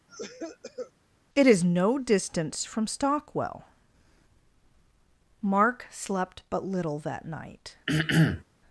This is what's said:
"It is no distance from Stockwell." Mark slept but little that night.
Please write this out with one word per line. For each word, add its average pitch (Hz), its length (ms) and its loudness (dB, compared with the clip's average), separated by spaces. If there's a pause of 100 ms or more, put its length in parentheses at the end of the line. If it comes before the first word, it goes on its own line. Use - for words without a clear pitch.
(1300)
"It 277 120 6
is 196 180 8
no 180 340 2
distance 202 680 -2
from 220 240 -4
Stockwell." - 800 -4 (1800)
Mark 208 480 2
slept - 580 -4
but - 160 -4
little 175 360 -2
that 151 260 -8
night. - 500 -14 (960)